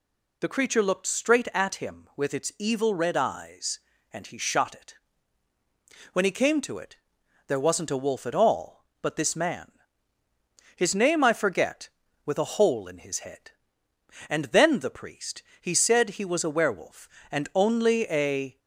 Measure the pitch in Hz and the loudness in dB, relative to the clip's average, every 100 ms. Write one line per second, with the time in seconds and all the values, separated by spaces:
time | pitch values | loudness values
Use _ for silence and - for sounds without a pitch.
0 | _ _ _ _ 165 - 262 233 196 190 | _ _ _ _ -4 -2 0 2 2 -2
1 | - - - 247 - 180 190 - 120 85 | -4 -4 4 2 4 -2 -2 -4 -10 -10
2 | - - 143 139 - - 208 226 220 180 | -18 -6 -4 -4 -8 -6 -4 0 0 0
3 | 170 156 123 87 85 90 - - _ _ | 0 2 0 -2 -16 -10 -10 -10 _ _
4 | _ 107 92 117 - 147 131 - - - | _ -14 -14 -8 -2 0 -2 -6 -20 -20
5 | _ _ _ _ _ _ _ _ _ - | _ _ _ _ _ _ _ _ _ -20
6 | - 180 190 185 269 311 - 104 - - | -6 0 0 2 2 2 -2 -10 -12 -20
7 | _ _ _ _ _ 139 147 165 156 135 | _ _ _ _ _ 2 2 2 -2 -2
8 | 139 127 123 143 214 90 - - _ _ | 0 -2 -2 4 4 4 -6 -18 _ _
9 | 156 - 151 160 170 110 - _ _ _ | -6 -2 -4 -2 -4 -6 -14 _ _ _
10 | _ _ _ _ _ _ - _ 180 196 | _ _ _ _ _ _ -20 _ -2 2
11 | 254 330 254 214 202 165 107 - - _ | 2 4 2 2 0 0 -2 -4 -20 _
12 | _ _ - 147 147 - 202 120 90 90 | _ _ -6 -4 -4 2 4 2 -6 -16
13 | 101 - - 85 - _ _ _ _ _ | -10 -10 -10 -16 -20 _ _ _ _ _
14 | _ - - 151 135 190 311 233 123 - | _ -20 -4 -4 4 6 6 4 -2 -8
15 | 92 - - - _ _ 180 165 - 233 | -16 -12 -14 -14 _ _ -2 0 4 4
16 | 233 190 190 175 165 147 156 101 - - | 2 -4 -4 -2 -2 0 0 0 -12 -20
17 | - - - 147 147 190 208 233 226 226 | -20 -20 -8 -6 -2 2 2 4 2 2
18 | 220 156 143 139 135 _ | 0 0 0 -2 -6 _